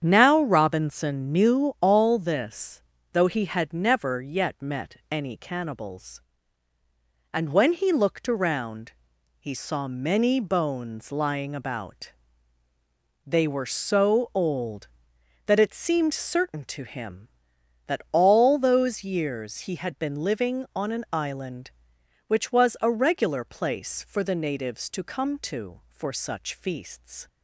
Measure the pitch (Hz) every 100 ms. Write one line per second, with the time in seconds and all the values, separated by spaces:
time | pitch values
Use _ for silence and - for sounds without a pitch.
0 | 165 202 262 311 277 170 156 156 156 -
1 | 151 139 135 160 220 254 285 - 185 208
2 | 220 233 170 147 107 - - - _ _
3 | _ 175 180 220 190 185 160 165 208 254
4 | 135 127 131 170 175 - 139 139 95 -
5 | _ 156 139 110 - 180 170 127 104 92
6 | - - _ _ _ _ _ _ _ _
7 | _ _ _ 160 160 160 269 339 381 311
8 | 214 - - 220 180 143 117 110 113 _
9 | _ _ _ _ 143 135 - 147 135 127
10 | 139 208 240 262 190 180 156 131 117 110
11 | - 147 147 143 139 143 131 117 95 _
12 | - _ _ _ _ _ _ _ _ _
13 | _ _ 143 165 156 139 127 - - 202
14 | 202 220 240 196 165 139 120 104 - _
15 | _ _ _ _ - 208 214 - - 339
16 | 320 - - 339 359 151 135 - 127 127
17 | 110 92 113 _ _ _ _ _ - 143
18 | - 165 190 214 247 285 254 254 254 220
19 | 190 185 151 117 107 - - 175 180 147
20 | 151 143 175 214 247 254 262 180 208 226
21 | - 160 147 135 131 123 127 _ _ _
22 | _ _ _ 220 - 247 247 - 233 220
23 | 269 359 190 139 120 - 160 110 - -
24 | - 202 190 175 151 139 131 113 - -
25 | - - 269 285 - 135 98 90 _ _
26 | 147 127 - 110 - - 190 151 87 -
27 | - - - _